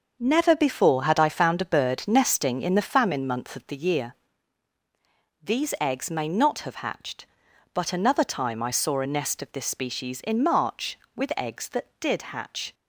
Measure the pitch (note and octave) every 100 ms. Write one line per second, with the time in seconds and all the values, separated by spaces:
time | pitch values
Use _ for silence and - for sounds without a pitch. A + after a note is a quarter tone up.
0 | _ _ B3 D#4 E4+ D#4+ D4 - F3+ C3
1 | D3 D#3 D#3 - E3+ E3+ E3+ D#3 B2+ B2+
2 | - A#3+ B3 - C#3 B2+ E3 F#3+ - C4+
3 | A3 C#3 C3+ B2 - C3 - C#3 F3 D#3+
4 | A#2+ _ _ _ _ _ _ _ _ _
5 | _ _ _ _ D#3 A#3+ D4+ - D3 C3
6 | - D#3+ D#3 F#3 D4 C#4 C#3 - A#2+ -
7 | - - - _ _ _ _ - E3+ F3+
8 | G#3+ D4 C#4+ - B2 A2+ A#2+ - - C#3
9 | C3+ D3 C3+ - C#3 C#3 - - B2+ -
10 | B2+ - - A3 D4+ A#3 A#2+ - - -
11 | _ - C4+ - B2 - - - - _
12 | D#4 F#3+ - B2 A2+ - - _